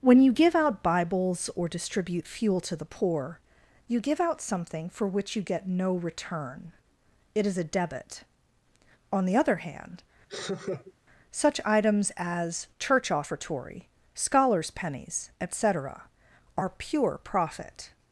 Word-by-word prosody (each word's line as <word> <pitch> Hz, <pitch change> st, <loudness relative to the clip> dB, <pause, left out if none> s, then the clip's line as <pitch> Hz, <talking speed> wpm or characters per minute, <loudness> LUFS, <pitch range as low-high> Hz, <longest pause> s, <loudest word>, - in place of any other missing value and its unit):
When 255 Hz, 0 st, +11 dB
you 265 Hz, -, +9 dB
give 335 Hz, +8 st, +6 dB
out 295 Hz, -, +3 dB
Bibles 180 Hz, +1 st, +1 dB
or 175 Hz, -1 st, -1 dB
distribute 175 Hz, 0 st, -3 dB
fuel 205 Hz, -6 st, 0 dB
to 175 Hz, -, -5 dB
the 155 Hz, -2 st, -10 dB
poor 160 Hz, -3 st, -2 dB, 0.5 s
you 240 Hz, 0 st, 0 dB
give 300 Hz, -, 0 dB
out 335 Hz, -3 st, +1 dB
something 170 Hz, -4 st, -5 dB
for 210 Hz, +3 st, -3 dB
which 200 Hz, +1 st, -2 dB
you 215 Hz, -, -1 dB
get 180 Hz, 0 st, -4 dB
no 185 Hz, 0 st, 0 dB
return. 165 Hz, -1 st, -6 dB, 0.6 s
It 215 Hz, -1 st, +2 dB
is 200 Hz, -2 st, -1 dB
a 180 Hz, -, 0 dB
debit. 175 Hz, +2 st, -4 dB, 0.9 s
On 195 Hz, -1 st, +2 dB
the 185 Hz, +3 st, +1 dB
other 290 Hz, +5 st, +5 dB
hand, -, -, -13 dB, 1.3 s
such 295 Hz, -2 st, +2 dB
items 215 Hz, -2 st, +4 dB
as 175 Hz, -1 st, -3 dB
Church 260 Hz, -2 st, +3 dB
Offertory, -, -, -4 dB, 0.3 s
Scholars' 250 Hz, -, +4 dB
Pennies, 165 Hz, -1 st, -6 dB
et 180 Hz, -, -6 dB
cetera, 170 Hz, -, -1 dB, 0.5 s
are 185 Hz, 0 st, -2 dB
pure 295 Hz, +10 st, -1 dB
profit. -, -, -4 dB
185 Hz, 135 wpm, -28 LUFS, 170-220 Hz, 1.3 s, When